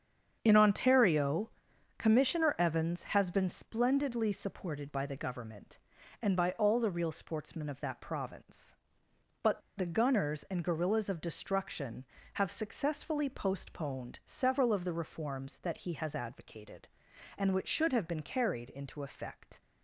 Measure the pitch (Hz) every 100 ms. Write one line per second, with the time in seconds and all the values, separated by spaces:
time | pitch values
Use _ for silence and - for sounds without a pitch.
0 | _ _ _ _ 220 214 208 202 262 262
1 | 214 151 139 156 226 _ _ _ _ _
2 | 220 220 277 330 320 - 175 160 165 175
3 | - 208 185 190 185 - - 220 247 277
4 | 277 233 220 - 196 - 180 147 143 139
5 | 139 135 143 123 110 110 - - _ _
6 | - - 208 180 175 - 208 240 226 170
7 | 165 - - 156 - 160 151 139 139 123
8 | - 151 131 - - - - - _ _
9 | _ _ _ _ 220 208 _ - 175 165
10 | 247 240 147 151 - 175 175 160 175 220
11 | 202 170 170 - - 190 - - 131 120
12 | - - - - 196 - 214 - 277 -
13 | - 208 190 - 190 196 - - 151 131
14 | 123 - - - 254 254 247 202 180 165
15 | 160 - 147 135 135 - 180 156 180 156
16 | 156 139 120 123 - 110 107 92 - _
17 | _ - - - 196 185 - - 311 254
18 | 165 156 - 262 233 123 120 139 139 151
19 | 139 - 139 - - - _ _